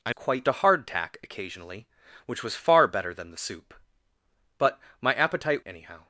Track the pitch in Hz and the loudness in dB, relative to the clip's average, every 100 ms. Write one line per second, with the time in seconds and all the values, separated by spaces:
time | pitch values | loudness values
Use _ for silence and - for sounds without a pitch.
0 | 110 117 - 131 139 127 196 180 117 87 | -6 -4 -2 0 0 4 4 4 0 -6
1 | 85 - - - 92 92 85 95 - _ | -6 -12 -14 -10 -10 -12 -14 -16 -16 _
2 | _ - - 120 117 - - 165 127 98 | _ -18 -10 -8 -8 -2 6 6 6 2
3 | 87 87 85 82 - 85 _ - _ _ | -4 -10 -14 -12 -12 -12 _ -20 _ _
4 | _ _ _ _ _ _ 135 - - _ | _ _ _ _ _ _ 0 0 -20 _
5 | 127 123 160 180 156 147 95 85 82 85 | 0 2 0 0 -2 -4 -6 -18 -18 -20